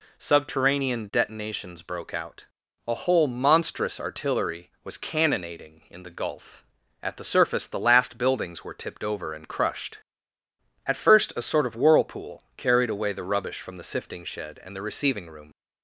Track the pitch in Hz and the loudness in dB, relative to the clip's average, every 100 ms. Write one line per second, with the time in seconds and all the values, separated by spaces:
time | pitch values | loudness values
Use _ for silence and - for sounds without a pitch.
0 | _ _ - 147 139 139 131 139 135 120 | _ _ 2 2 4 0 2 2 0 -2
1 | 104 120 113 110 107 107 92 85 - 87 | -2 -2 -2 -4 -8 -8 -10 -12 -8 -8
2 | 82 85 82 - - _ _ _ - 117 | -6 -8 -8 -14 -20 _ _ _ -6 -2
3 | - 180 147 123 135 160 160 - 98 - | 2 4 4 2 4 4 2 -4 -4 -4
4 | 90 - 143 123 92 85 - _ 98 - | -6 -4 -2 0 0 -4 -12 _ -12 -10
5 | - 156 160 113 85 85 80 80 _ 92 | -6 0 0 0 -4 -12 -14 -20 _ -16
6 | 90 87 92 73 - - _ _ _ _ | -14 -4 -4 -4 -16 -20 _ _ _ _
7 | - - - 185 - 110 - 101 110 123 | -8 -6 0 2 2 0 -4 0 4 4
8 | - 113 123 127 90 85 87 - 110 - | 4 0 0 2 -4 -8 -10 -8 -10 -4
9 | 107 104 82 78 80 - 110 - - - | -4 -2 -4 -8 -10 -2 -2 -2 -12 -14
10 | _ _ _ _ _ _ _ _ - 135 | _ _ _ _ _ _ _ _ -6 0
11 | - 214 - - - 156 127 110 147 156 | 6 6 6 -4 0 0 0 4 6 8
12 | 113 107 78 76 _ - 127 123 120 101 | 4 -4 -10 -12 _ -4 2 4 4 0
13 | 104 95 92 101 90 - - 92 - 127 | 0 -2 0 -2 -2 -8 -10 -10 -6 -6
14 | - 90 85 - 78 76 - 98 104 - | -6 -10 -10 -8 -10 -10 -12 -8 -6 0
15 | 139 110 85 78 76 _ _ _ | 0 -2 -8 -16 -18 _ _ _